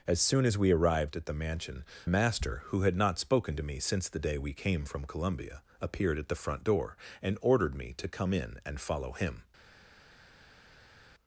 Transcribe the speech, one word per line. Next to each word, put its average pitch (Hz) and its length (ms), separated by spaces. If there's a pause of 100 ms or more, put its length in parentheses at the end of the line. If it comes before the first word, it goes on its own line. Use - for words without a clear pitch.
As 87 120
soon 135 260
as 107 120
we 98 140
arrived 80 440
at 78 120
the 76 60
mansion, 80 520 (200)
master, 98 640
who 98 160
had 92 140
not 95 220
spoken 110 360
to 76 80
me 71 160
since - 300
the 80 100
day 76 180
we 71 160
came 82 320
from 71 200
Columbia, 82 580 (180)
appeared 85 380
at 73 80
the - 80
front - 300
door, 78 340 (240)
and 98 220
ordered 104 320
me 62 240
to - 100
come 95 240
in 62 320
and 73 160
follow 67 320
him. 62 340 (1800)